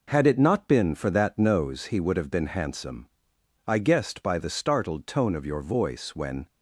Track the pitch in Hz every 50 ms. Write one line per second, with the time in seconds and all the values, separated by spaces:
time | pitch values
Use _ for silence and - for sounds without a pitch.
0 | _ - 143 147 135 143 127 123 135 160 202 202 _ - 147 120 98 82 76 -
1 | - 104 85 101 104 101 _ - 107 110 104 90 76 67 65 65 - - - 98
2 | 82 90 90 87 80 71 - 90 78 76 - 95 78 71 - - - 69 62 58
3 | 58 _ _ _ _ _ _ _ _ _ _ _ _ - 110 110 101 147 170 147
4 | 110 - - - - 104 90 85 85 82 - - - 147 147 131 101 92 80 76
5 | - - - 147 127 107 87 76 67 71 73 73 69 76 113 123 101 71 62 -
6 | - - - 78 73 69 80 87 78 _ _ _